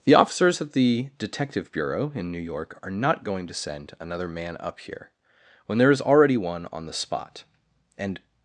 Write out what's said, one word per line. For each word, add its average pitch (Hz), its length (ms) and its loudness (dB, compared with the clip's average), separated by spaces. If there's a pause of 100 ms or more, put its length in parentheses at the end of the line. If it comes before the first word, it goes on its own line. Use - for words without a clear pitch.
"The 135 120 8
officers 175 460 4
at 151 120 -8
the 127 460 2
detective 110 540 -6
bureau 82 420 -2
in 90 180 -6
New 85 80 -8
York 80 420 -8
are 92 80 -10
not 127 340 -2
going 95 220 -4
to - 80 -14
send 73 460 -10
another 87 280 -6
man 85 300 -8
up - 220 -10
here - 300 -14 (560)
when 107 120 -2
there 127 120 8
is 139 100 4
already 143 360 6
one 87 360 -4
on 80 140 -8
the 76 60 -10
spot. - 520 -8 (540)
And 98 220 -6 (240)